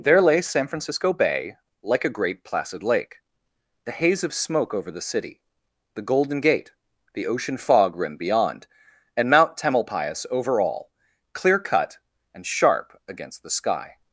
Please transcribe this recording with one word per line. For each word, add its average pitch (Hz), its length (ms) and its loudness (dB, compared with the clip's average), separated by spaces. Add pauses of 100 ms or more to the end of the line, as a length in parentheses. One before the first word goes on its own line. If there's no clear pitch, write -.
There 156 180 6
lay 170 200 6
San 143 260 -2
Francisco 165 460 -2
Bay 78 440 0 (260)
like 117 200 0
a 127 140 -4
great 92 260 -2
placid 87 380 -6
lake, 104 360 -2 (680)
the 120 60 -8
haze 175 320 0
of 160 100 -6
smoke 151 400 -2
over 92 160 -4
the 82 180 -10
city, - 340 -6 (540)
the 110 60 -6
Golden 139 380 0
Gate, 139 320 0 (440)
the 78 120 -4
ocean 127 300 -4
fog 98 400 4
rim 78 180 -4
beyond, 85 520 -2 (500)
and 120 120 0
Mount 156 280 4
Tamalpais 107 760 -2
over 127 300 0
all, 82 300 -4 (420)
clear 185 260 2
cut 87 380 -2 (360)
and 90 140 -14
sharp - 500 2 (120)
against - 340 -14
the 82 80 -10
sky. 78 460 -4 (160)